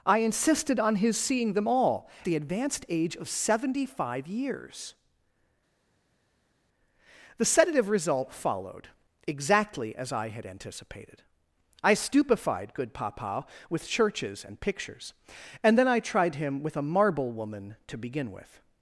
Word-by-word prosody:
I 195 +3 +6
insisted 265 +5 +2
on 220 0 +3
his 220 +1 +2
seeing 230 -1 +1
them 210 +2 0
all 250 0 +2 0.2
the 175 -3 0
advanced 195 - -3
age 165 -1 -1
of 165 -1 -11
seventy 260 +5 0
five 130 - -6
years! 240 +7 -7 2.4
The 230 - +2
sedative 305 - +5
result 170 -11 0
followed, - - -6 0.4
exactly 160 - +1
as 130 0 -7
I 110 +1 -3
had 110 +1 -12
anticipated. 95 +1 -15 0.6
I 205 +3 +7
stupefied 265 0 +1
good - - -6
Papa - - -6 0.2
with 165 -1 -5
churches 210 - 0
and 100 +2 -17
pictures 200 -1 -6 0.5
and 220 +1 +7
then 255 0 +7
I 245 -2 +4
tried 180 -7 +1
him 140 -1 -4
with 155 -1 -5
a 145 - -2
marble 160 - +2
woman 105 -2 -10
to - - -10
begin 120 +1 -6
with. 95 - -19
195 Hz, 135 wpm, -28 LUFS, 140-230 Hz, 2.4 s, I